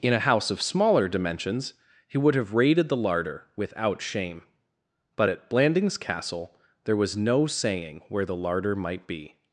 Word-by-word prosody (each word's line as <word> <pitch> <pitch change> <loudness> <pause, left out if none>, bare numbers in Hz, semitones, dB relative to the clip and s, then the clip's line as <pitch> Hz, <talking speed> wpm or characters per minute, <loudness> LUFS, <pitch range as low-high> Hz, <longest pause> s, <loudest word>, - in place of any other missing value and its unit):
In 125 -1 +3
a 120 - +4
house 105 -1 +3
of 100 - -3
smaller 200 - +4
dimensions 95 +9 -3 0.3
he - - -5
would 150 +2 +5
have 120 -7 -1
raided 155 +8 +5
the 140 - +1
larder 90 -7 -2
without - - -3
shame, 85 -4 -5 0.7
but - - +3
at - - -4
Blandings 170 - +3
Castle 85 - -6 0.3
there 110 -1 +1
was 100 0 0
no 120 +8 +3
saying 95 - -3
where 100 -1 -2
the 95 - -5
larder 90 +3 -2
might 90 -1 -6
be. 75 -2 -11
105 Hz, 170 wpm, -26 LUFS, 90-135 Hz, 0.7 s, would